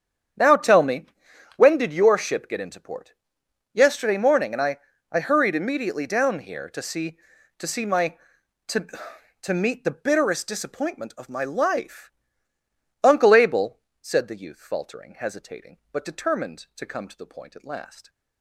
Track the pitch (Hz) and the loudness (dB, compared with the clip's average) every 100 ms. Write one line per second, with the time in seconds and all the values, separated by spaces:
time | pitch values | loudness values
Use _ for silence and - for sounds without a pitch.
0 | _ _ _ - 262 294 262 196 139 127 | _ _ _ 0 4 4 6 6 4 -4
1 | - _ _ - - - 262 311 220 151 | -10 _ _ -20 -20 6 6 6 -4 4
2 | 214 202 - 123 - 101 92 95 - 82 | 4 4 0 -6 -4 -8 -8 -14 -14 -14
3 | - _ _ _ _ _ _ 196 277 277 | -14 _ _ _ _ _ _ 4 4 4
4 | 226 196 240 294 120 117 143 139 _ _ | -4 2 2 2 0 -2 -4 -4 _ _
5 | _ 170 160 302 240 156 208 285 214 135 | _ -4 0 2 2 -2 -4 -4 -6 -6
6 | 143 220 269 175 101 78 73 - - 165 | -4 -2 -2 -4 -10 -14 -12 -12 -10 -8
7 | 160 160 _ _ _ _ 170 - 214 185 | -8 -12 _ _ _ _ -10 -8 -2 -2
8 | 170 - _ _ _ _ - 143 143 - | -2 -6 _ _ _ _ -6 -6 -6 -18
9 | - - _ _ - 180 214 254 170 - | -18 -20 _ _ -6 -2 -2 -2 -6 -4
10 | 277 302 247 170 - 208 - - 302 - | 0 0 0 -2 -6 -10 -12 -8 -8 -6
11 | 113 - 127 127 135 180 330 359 - - | -16 -16 -12 -8 -6 -2 -2 -2 -8 -20
12 | - _ _ _ _ _ _ _ _ _ | -20 _ _ _ _ _ _ _ _ _
13 | 247 294 220 220 226 117 104 _ _ _ | 4 6 6 6 6 0 -4 _ _ _
14 | - 151 117 107 87 71 - 85 - 58 | -2 -2 -2 -12 -14 -16 -8 -8 -8 -18
15 | 50 - 113 95 - 67 - - _ 143 | -20 -10 -10 -10 -16 -18 -18 -20 _ -10
16 | 175 165 330 285 110 80 - - - 120 | -10 -8 -4 -4 -6 -12 -20 -18 -12 -12
17 | 98 - - - - - - 131 - - | -12 -16 -18 -18 -20 -20 -14 -14 -14 -20
18 | _ _ _ _ | _ _ _ _